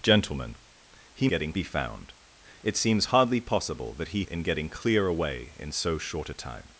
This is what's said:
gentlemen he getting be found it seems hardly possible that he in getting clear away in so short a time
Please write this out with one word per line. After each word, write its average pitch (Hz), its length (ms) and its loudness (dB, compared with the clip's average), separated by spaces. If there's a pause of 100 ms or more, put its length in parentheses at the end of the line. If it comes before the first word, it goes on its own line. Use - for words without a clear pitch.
gentlemen 76 520 4 (580)
he 131 140 2
getting 80 280 2
be 95 100 0
found 62 520 -6 (500)
it 104 140 0
seems 110 280 4
hardly 123 360 4
possible 64 540 -2
that 80 140 -6
he 101 180 -2
in 82 140 -4
getting 78 280 -2
clear 107 380 2
away 73 520 -2
in 73 120 -10
so 82 260 -2
short - 320 -6
a 71 40 -10
time - 360 -12 (100)